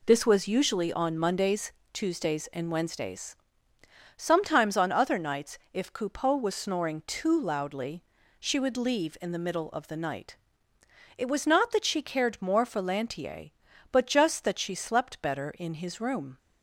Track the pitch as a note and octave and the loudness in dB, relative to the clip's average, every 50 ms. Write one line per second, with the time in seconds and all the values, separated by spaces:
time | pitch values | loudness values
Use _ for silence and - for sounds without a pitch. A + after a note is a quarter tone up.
0 | - - A#3 A3+ - A#3+ G#3 G3 - G3 G#3 B3+ C#4+ - A3+ F#3 E3+ E3+ - - | 8 6 6 6 8 6 4 4 4 2 2 2 2 2 2 0 0 0 0 0
1 | E3+ E3 D#3+ D#3+ E3 E3+ F#3 F3+ F#3+ G3 G3+ G#3 - - _ _ _ _ - - | 0 0 0 2 2 2 2 2 2 2 2 -2 -4 -10 _ _ _ _ -8 -4
2 | A3 F#3 E3+ - - D#3+ D#3 D#3 - - - E3+ E3 E3+ E3 D#3+ E3 E3 - - | -4 -4 -4 -2 -2 -2 -2 -2 -4 -8 -8 -6 -4 -2 -2 -2 -2 -2 -4 -6
3 | A#2+ F#2+ F#2 - - - - _ _ _ _ _ _ _ _ _ - _ _ - | -8 -8 -8 -10 -14 -16 -16 _ _ _ _ _ _ _ _ _ -20 _ _ -20
4 | - - _ - - - D#4+ F#4 G#4 - D#4 C4 A3 G#3 G3 G#3 F3+ F#3 C3+ F3+ | -20 -20 _ -12 2 4 4 4 4 4 4 4 4 4 2 2 2 4 4 2
5 | C4 - D4 G3 D#3+ D3 C#3+ C#3+ D3+ - - - _ _ - F3+ F3+ - _ - | 2 2 0 -2 0 -2 -4 -4 -6 -12 -16 -20 _ _ -8 -6 -6 -6 _ -6
6 | A3 G3 _ - - C4 C#4+ C#4+ A#3+ G3 F#3+ - - G3+ F#3+ F3 E3+ D#3+ D#3 D#3 | -6 -6 _ 0 0 2 2 2 0 -2 -4 -4 -6 -4 -2 -2 -2 -2 -4 -6
7 | - - - - - D#4+ E4 E4 B3+ E3+ D3+ C#3+ C#3+ C#3+ D3 C3+ B2 C#3 D#3 F3 | -8 -10 -10 -4 0 2 2 2 2 -2 -2 -2 -4 -4 -4 -6 -6 -6 -8 -10
8 | _ _ _ _ _ _ _ _ - - - C#4+ B3+ C4+ A3+ B3 A#3+ B3+ B3+ G#3+ | _ _ _ _ _ _ _ _ -4 -2 -2 0 0 0 -2 -2 -2 -2 0 -2
9 | E3 D#3 - - - F3 F3 E3+ E3+ F3 E3+ E3+ D#3+ D#3 - D3+ D3 - D#3 D#3+ | -2 -4 -6 -8 -8 -6 -6 -4 -4 -2 -2 -4 -6 -4 -8 -10 -8 -8 -8 -6
10 | E3 D#3+ B2+ F#2 - - - _ _ _ _ _ _ _ _ _ _ _ _ - | -6 -6 -6 -8 -12 -16 -20 _ _ _ _ _ _ _ _ _ _ _ _ -20
11 | - - - - C4 B3 C#4+ C#4 - D4+ D#4 F4+ A4+ A#4 - G#4 - - - D#4+ | -20 -20 -8 -8 -4 -2 -2 0 4 4 6 6 4 4 0 0 0 0 -2 -2
12 | B3+ - - C4+ B3 A#3+ - - F#3+ F#3 F#3+ A3 B3 - - A3 F#3 F3+ F#3 G#3 | -4 -2 0 0 0 0 0 -4 -2 2 2 2 2 2 -2 -4 -2 -2 -2 -2
13 | A3+ A3+ - F3+ C3+ D2 - D#2+ D#2 D3+ _ _ _ _ - - - _ - C4 | -2 -4 -8 -10 -10 -10 -10 -12 -14 -18 _ _ _ _ -20 -20 -16 _ 2 2
14 | B3 - - C#4+ D4+ D#4+ - - - G#3+ F#3+ - - - F#3+ - - - A3+ A#3+ | 2 4 4 6 6 4 2 -2 -2 -2 -2 -2 -6 -6 -6 -8 -6 0 0 0
15 | B3+ - - _ - D3 C#3 C#3 C#3 D3 - - F3 E3 E3 D3+ F3+ F3 - - | 0 0 -12 _ -4 -4 -2 -2 -6 -8 -8 -8 -8 -8 -6 -6 -8 -8 -8 -6
16 | A3 B3+ C#4 - C#3 C3+ C3 _ _ _ _ _ | -6 -4 -4 -4 -6 -10 -14 _ _ _ _ _